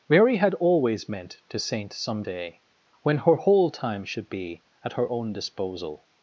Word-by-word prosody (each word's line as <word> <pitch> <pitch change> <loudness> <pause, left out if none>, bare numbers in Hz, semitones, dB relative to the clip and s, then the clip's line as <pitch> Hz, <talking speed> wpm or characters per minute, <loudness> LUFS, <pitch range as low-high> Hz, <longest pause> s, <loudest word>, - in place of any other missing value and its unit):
Mary 225 +10 +7
had 200 -1 +4
always 160 - +2
meant 95 -4 -10
to - - -6
saint 105 -2 -4
some 110 -3 -4
day, 85 -4 -8 0.4
when 150 0 +3
her 165 +2 +6
whole 195 0 +5
time 110 -9 -6
should - - -7
be 90 -3 -8 0.2
at - - -6
her 120 - -1
own 120 -3 -4
disposal. 95 -5 -7
115 Hz, 175 wpm, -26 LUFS, -, 0.4 s, Mary